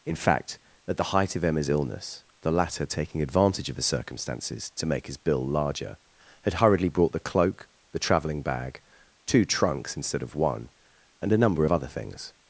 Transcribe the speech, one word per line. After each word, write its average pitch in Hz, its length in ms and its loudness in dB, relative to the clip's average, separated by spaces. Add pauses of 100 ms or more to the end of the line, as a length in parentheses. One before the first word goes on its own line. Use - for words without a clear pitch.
In 82 100 -4
fact, - 440 0 (280)
at 92 100 -2
the 90 80 0
height 95 300 0
of 85 80 -2
Emma's 78 260 0
illness, 69 540 -2 (180)
the 80 100 -2
latter, 85 340 -2
taking 78 360 -6
advantage 82 480 2
of 65 80 -8
the 64 80 -6
circumstances - 880 -6
to - 160 -6
make 69 200 -2
his 67 100 -10
bill 67 280 0
larger, 71 520 -2 (460)
had 98 120 0
hurriedly 98 340 6
brought 85 240 4
the 82 60 -4
cloak, - 480 0 (240)
the - 80 -8
travelling 76 440 0
bag, 64 380 -4 (460)
two 113 180 6
trunks - 520 -2
instead 69 260 -6
of 60 120 -12
one, 64 360 -2 (500)
and - 120 2
a 107 40 6
number 98 280 4
of 78 100 4
other 73 140 2
things. - 480 -12 (160)